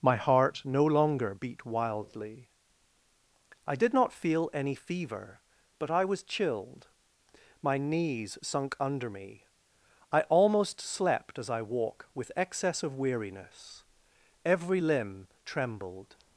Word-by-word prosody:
My 130 0 +7
heart 130 +3 +4
no 135 +2 +3
longer 150 -8 +3
beat 120 +4 -10
wildly; 110 0 -5 1.2
I - - -1
did 235 +3 +3
not 255 -2 +5
feel 165 -1 0
any 140 -1 -2
fever: 160 - -8 0.4
but 155 - -5
I 180 +3 +3
was 195 -1 -2
chilled; - - -3 0.7
my 135 -1 +2
knees 140 - -2
sunk 140 -1 -3
under 135 -3 -2
me 95 -1 -15 0.7
I 155 +1 +6
almost 205 +4 +5
slept 185 -3 -1
as - - -7
I 115 -1 -1
walk 115 0 -4
with 125 - -8
excess 180 -1 -1
of 150 -5 -4
weariness; 110 -9 -6 0.6
every 185 +1 +3
limb 115 - 0 0.2
trembled. 100 -6 -6
135 Hz, 125 wpm, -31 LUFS, 115-165 Hz, 1.2 s, My